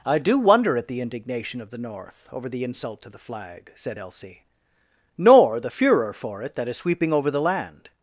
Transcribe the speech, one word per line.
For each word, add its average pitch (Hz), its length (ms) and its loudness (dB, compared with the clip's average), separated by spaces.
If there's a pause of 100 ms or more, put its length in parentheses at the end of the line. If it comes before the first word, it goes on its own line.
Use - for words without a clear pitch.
"I 139 120 0
do 185 220 2
wonder 214 380 4
at 117 100 -4
the 123 120 -8
indignation 120 640 -8
of 104 80 -14
the 120 80 -12
North 104 540 -12
over 123 180 -8
the 123 140 -6
insult 120 400 -4
to 117 60 -18
the 101 100 -20
flag," 95 560 -14
said 107 240 -6
Elsie; 92 480 -12 (720)
"nor 175 420 8
the 117 120 -6
furor 139 440 2
for 104 300 -8
it 139 120 -10
that 120 140 -4
is 120 80 -2
sweeping 170 380 0
over 143 160 2
the 139 100 -2
land." 151 500 -4 (120)